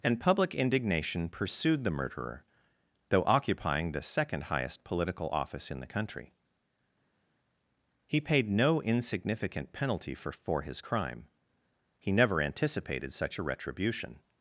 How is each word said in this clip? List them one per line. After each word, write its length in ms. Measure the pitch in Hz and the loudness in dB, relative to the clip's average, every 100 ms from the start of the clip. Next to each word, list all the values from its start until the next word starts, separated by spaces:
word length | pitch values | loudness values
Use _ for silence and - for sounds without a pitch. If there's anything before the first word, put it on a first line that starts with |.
And 160 | 131 120 | 2 2
public 360 | 175 202 185 | 4 4 2
indignation 720 | - 131 131 113 82 78 87 85 | 2 2 2 4 2 0 -2 -4
pursued 540 | - 98 - 156 156 | -2 -4 0 0 2
the 80 | 113 | 0
murderer, 520 | 71 65 - 60 60 _ _ _ _ _ _ _ | 0 -2 -4 -8 -10 _ _ _ _ _ _ _
though 140 | 98 | 4
occupying 680 | - 135 - 92 82 73 85 | 6 4 4 -2 0 0 0
the 100 | 73 | -4
second 440 | - - 151 76 | -2 -2 -2 -4
highest 380 | 71 69 64 - | -2 -2 -2 -6
political 460 | - 87 87 - 80 | -4 0 0 -2 -2
office 400 | 76 67 73 - | -2 -2 -6 -8
in 100 | 65 | -8
the 140 | 64 | -4
country. 400 | 98 107 - 60 _ _ _ _ _ _ _ _ _ _ _ _ _ _ _ _ _ _ | -4 -4 -8 -14 _ _ _ _ _ _ _ _ _ _ _ _ _ _ _ _ _ _
He 140 | 151 | -2
paid 300 | 151 147 107 | 4 2 4
no 320 | 101 135 160 | 4 4 4
insignificant 880 | 110 120 120 95 - 107 95 - 67 | 2 0 0 -4 -2 -2 -4 -4 -8
penalty 420 | - 139 98 - | -4 -2 -2 -4
for 180 | 65 - | -8 -8
for 300 | - - 78 | -8 -2 -2
his 200 | 69 64 | -2 -10
crime. 480 | - 113 71 58 - _ _ _ _ _ _ _ | -4 -4 -2 -8 -16 _ _ _ _ _ _ _
He 120 | - | 0
never 300 | 101 120 85 | 4 6 4
anticipated 720 | 73 - 151 - - 67 67 | 2 0 -2 -2 -4 -6 -6
such 240 | - 76 - | -4 -4 -2
a 60 | |
retribution. 760 | 78 65 - 65 104 113 - 60 _ _ | -4 -4 -6 -2 -2 -2 -10 -14 _ _